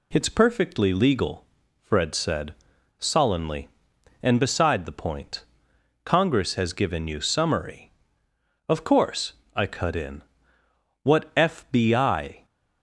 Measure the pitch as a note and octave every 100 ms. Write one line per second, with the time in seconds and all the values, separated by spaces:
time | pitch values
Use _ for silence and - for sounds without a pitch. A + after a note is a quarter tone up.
0 | _ D#3 - - A#3 A#3 F3+ - G2 F#2
1 | B2+ C3 D#2+ D2+ _ _ _ _ _ G#2
2 | D#2+ - - D2+ D2+ - _ _ _ _
3 | - D#3+ C3 F2 D#2 D2 C2+ _ _ _
4 | _ _ B2+ B2 C3 - D#3+ A#2 D#2 -
5 | E2+ C#2+ - - _ _ _ _ _ _
6 | - F3 F#3+ A#2+ F2+ - F2 - F#2+ E2
7 | D#2+ D2+ - - E3 A2 - - - _
8 | _ _ _ _ _ _ - D#3+ - C#4
9 | - - - - _ - G2 - F2+ E2
10 | C#2+ C#2+ _ _ _ _ _ _ _ _
11 | C3 D#3 - - D#3+ - _ B2 A2+ A2+
12 | C3+ E2+ C#2+ - _ _ _ _